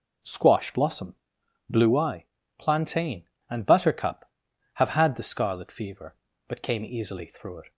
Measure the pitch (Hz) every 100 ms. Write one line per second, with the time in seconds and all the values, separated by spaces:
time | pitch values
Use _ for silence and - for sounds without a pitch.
0 | _ _ - - 156 104 - - 151 -
1 | 92 - _ _ _ _ - 113 113 131
2 | 160 90 _ _ _ _ - 151 160 165
3 | 170 92 _ _ _ 120 101 180 170 -
4 | 87 - - _ _ _ _ - 131 156
5 | 160 127 - - 107 92 90 - 101 92
6 | 78 _ _ _ _ 113 - 113 107 117
7 | 107 95 85 - 101 90 -